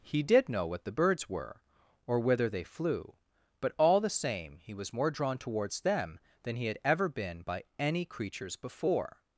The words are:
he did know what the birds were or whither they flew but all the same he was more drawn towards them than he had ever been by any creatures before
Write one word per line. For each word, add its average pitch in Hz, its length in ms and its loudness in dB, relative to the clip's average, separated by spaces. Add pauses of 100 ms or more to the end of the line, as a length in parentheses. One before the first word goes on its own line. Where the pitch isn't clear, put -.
he 151 220 -2
did 233 260 6
know 101 160 0
what 85 200 -6
the 190 60 -4
birds 170 380 0
were 82 320 -6 (460)
or 120 120 2
whither 120 300 4
they 98 140 -4
flew 143 520 -4 (440)
but 131 180 0
all 175 240 6
the 214 80 -2
same 85 480 -4
he 107 160 -12
was 98 200 -8
more 135 180 0
drawn 135 260 -2
towards 107 440 -4
them 104 380 -2 (240)
than 120 120 -4
he 123 100 -4
had 107 180 -2
ever 165 240 4
been 90 380 -4
by 92 180 -4 (160)
any 160 260 0
creatures - 520 -6
before - 680 -2 (140)